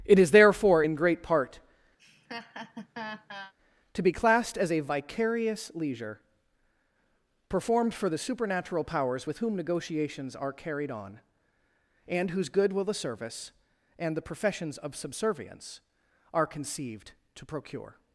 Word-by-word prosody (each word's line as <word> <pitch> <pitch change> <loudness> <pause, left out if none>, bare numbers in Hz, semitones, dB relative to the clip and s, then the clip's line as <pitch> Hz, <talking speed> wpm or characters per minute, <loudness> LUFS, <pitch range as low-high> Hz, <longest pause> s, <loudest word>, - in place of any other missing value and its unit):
It 205 - +8
is, 185 -3 +7
therefore, 205 -5 +9
in 155 +1 +2
great 165 +1 +2
part, 155 -6 0 2.3
to 205 - -3
be 185 -1 +5
classed 230 +5 +3
as 195 -3 0
a 160 - +2
vicarious 220 +10 -2
leisure 120 -10 -7 1.3
performed 230 +4 +1
for 195 - -1
the 160 -3 -3
supernatural 190 - -3
powers 135 -4 -3
with 150 - -6
whom 225 -3 -2
negotiations 155 -6 -4
are 140 +2 -6
carried 145 0 -6
on 105 -2 -12 0.9
and 175 +1 -2
whose 185 0 -3
good 200 +1 +2
will 195 0 -1
the 215 +1 -2
service 115 - -7 0.5
and 160 -2 -4
the - - -2
professions 170 -3 -4
of 145 -3 -11
subservience 205 - -6 0.5
are 160 -2 +2
conceived 135 - -9 0.2
to - - -17
procure. - - -12
165 Hz, 130 wpm, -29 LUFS, 145-200 Hz, 2.3 s, therefore